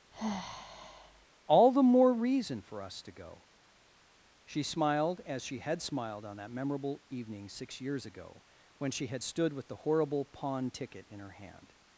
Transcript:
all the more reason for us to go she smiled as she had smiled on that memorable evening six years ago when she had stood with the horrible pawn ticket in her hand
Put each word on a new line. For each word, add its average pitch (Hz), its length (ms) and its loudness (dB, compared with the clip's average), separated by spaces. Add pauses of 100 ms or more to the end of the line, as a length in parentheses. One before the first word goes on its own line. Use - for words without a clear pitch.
(1500)
all 196 240 10
the 262 140 6
more 254 280 10
reason 233 500 0
for 107 200 -10
us 95 200 -12
to 101 100 -16
go 85 320 -16 (1000)
she 147 180 -4
smiled 156 560 0
as 135 240 -6
she 123 160 -8
had 160 200 -4
smiled 110 460 -6
on 104 120 -10
that 104 120 -12
memorable 139 580 -4
evening 110 400 -8
six - 320 -12
years 131 260 -4
ago 87 380 -16 (340)
when 139 120 -2
she 131 160 -6
had 127 180 -6
stood 165 300 0
with 139 160 -12
the - 80 -12
horrible 147 480 0
pawn 131 460 -4
ticket 101 380 -12
in 101 120 -14
her 98 120 -14
hand 90 420 -20 (240)